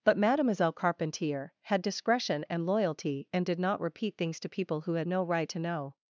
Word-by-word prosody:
But 215 -2 +7
Mademoiselle 210 - +4
Carpentier 160 -4 -1
had 200 -3 +1
discretion 210 -4 +1
and 170 -1 -1
loyalty 160 -8 0
and 180 0 +2
did 180 -1 0
not 190 +3 +1
repeat 175 +4 -3
things 165 -2 -2
to - - -6
people 170 -6 -3
who 170 0 -2
had 165 0 -1
no 185 +1 +1
right 165 -3 0
to 175 - -5
know. 165 -5 -4
175 Hz, 195 wpm, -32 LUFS, 160-195 Hz, -, But